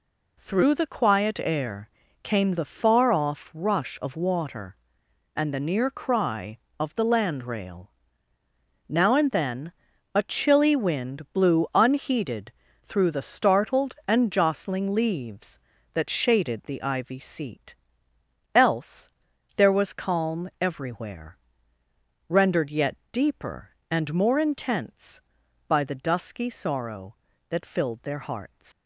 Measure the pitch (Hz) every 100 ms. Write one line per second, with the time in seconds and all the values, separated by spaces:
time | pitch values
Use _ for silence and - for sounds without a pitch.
0 | _ _ _ _ - 190 277 294 320 -
1 | 220 196 208 214 - 156 123 101 110 _
2 | _ _ - 208 196 175 147 - 220 226
3 | 254 175 147 143 - 160 196 190 - -
4 | 139 160 180 180 151 113 95 - _ _
5 | _ _ _ - 151 135 147 196 262 -
6 | - 233 151 110 95 110 _ _ - -
7 | 226 233 202 143 123 113 110 90 90 _
8 | _ _ _ _ _ _ _ _ - 156
9 | 190 269 294 185 139 120 160 _ _ _
10 | _ 196 - - - 285 302 294 196 143
11 | 123 139 - 190 185 165 - 185 233 277
12 | - 254 202 113 98 _ _ _ - 202
13 | 180 147 - - 208 190 208 262 269 -
14 | - 233 233 196 160 151 - 190 196 202
15 | 233 170 117 101 - - _ _ _ 165
16 | 156 - - 226 135 110 - 139 139 131
17 | 123 131 - - 139 - - - _ _
18 | _ _ _ _ _ 233 247 120 - -
19 | - _ _ _ _ - 202 196 202 -
20 | - 170 160 160 180 _ 185 165 131 117
21 | 110 87 78 - _ _ _ _ _ _
22 | _ _ _ 185 190 170 147 151 139 -
23 | _ 240 294 - 117 65 - _ _ 165
24 | 147 170 208 269 311 285 - 202 113 _
25 | - - _ _ _ _ _ 151 143 131
26 | 165 180 - - 240 - 175 135 117 104
27 | 95 - _ _ _ 165 - - 135 113
28 | - 143 - 113 90 _ - -